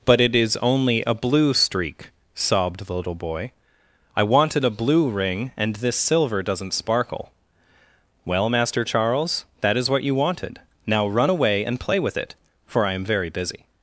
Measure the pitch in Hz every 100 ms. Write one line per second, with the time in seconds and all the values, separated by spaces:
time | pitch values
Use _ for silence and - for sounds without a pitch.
0 | - 120 123 117 113 - 120 135 131 113
1 | - 113 123 151 147 127 - 95 80 -
2 | - _ _ - - 101 90 92 95 90
3 | 90 85 85 80 117 _ _ _ _ _
4 | _ - 104 131 151 147 131 107 117 160
5 | 147 101 95 92 127 - 107 104 120 117
6 | - 165 139 101 95 95 95 - - 117
7 | - - - _ _ _ _ _ _ _
8 | _ _ 82 90 110 120 120 - 113 113
9 | 113 131 165 - - _ 104 113 127 135
10 | 139 135 151 180 110 - _ _ - 107
11 | 104 107 127 180 120 101 110 123 - 196
12 | 127 - - - _ _ _ 120 101 95
13 | 95 107 85 90 87 - _ _